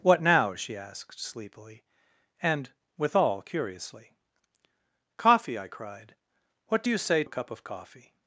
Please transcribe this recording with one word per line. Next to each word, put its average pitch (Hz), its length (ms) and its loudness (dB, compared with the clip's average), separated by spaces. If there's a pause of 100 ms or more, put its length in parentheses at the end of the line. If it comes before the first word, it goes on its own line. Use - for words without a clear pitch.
"What 180 200 6
now?" 147 340 4
she 110 200 -10
asked 98 440 -16
sleepily, 110 640 -16 (580)
and, 151 300 -2 (260)
withal, 147 440 2
curiously. 113 720 -10 (1040)
"Coffee!" 214 420 4
I 95 80 -10
cried. 107 480 -16 (520)
"What 220 140 0
do 247 80 -2
you 233 100 0
say 160 260 0
a 143 60 -6
cup - 220 -8
of 110 120 -12
coffee? - 500 -16 (140)